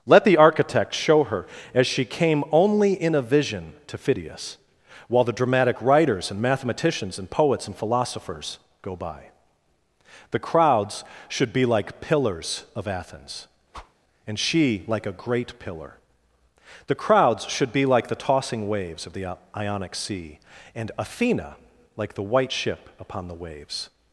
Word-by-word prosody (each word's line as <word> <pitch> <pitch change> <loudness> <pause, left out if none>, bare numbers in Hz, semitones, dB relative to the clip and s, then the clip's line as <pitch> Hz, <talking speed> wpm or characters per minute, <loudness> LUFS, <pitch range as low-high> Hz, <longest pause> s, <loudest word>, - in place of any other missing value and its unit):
Let 200 - +9
the 190 -6 +6
architect 155 -1 +5
show 155 -2 +4
her - - -5 0.3
as 125 0 +5
she 130 +1 0
came 155 -2 +1
only 200 +5 +5
in 165 -3 0
a 145 - +3
vision 115 - -1
to - - -10
Phidias, - - -5 0.5
while 125 +2 +4
the 120 - -2
dramatic 125 0 +2
writers 140 +4 +3
and 100 +1 -7
mathematicians 125 - -1
and 95 -3 -12
poets 150 -7 +1
and 100 - -11
philosophers 115 -8 -4 0.2
go - - -9
by. - - -11 1.1
The - - -1
crowds 150 -11 +2 0.2
should - - -1
be 130 -1 +2
like 115 -5 -1
pillars - - -2
of - - -9
Athens, - - -9 0.8
and 105 -1 -8
she 125 - +2
like 110 -1 -4
a 100 - -5
great 120 +4 -5
pillar. 85 -6 -13 0.9
The - - -1
crowds - - +4
should - - -2
be 135 -1 +2
like 125 -4 +3
the - - -3
tossing 135 -6 -1
waves 90 -7 -6
of 90 - -16
the 95 -2 -9 0.2
Ionic 100 -3 -6
Sea 85 -8 -7 0.4
and 115 -3 -8
Athena 225 - -2 0.4
like 105 -2 -7
the 105 - -7
white 130 +5 0
ship 130 - -4
upon 90 -3 -11
the 85 - -12
waves. 80 -4 -10
120 Hz, 150 wpm, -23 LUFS, 100-140 Hz, 1.1 s, Let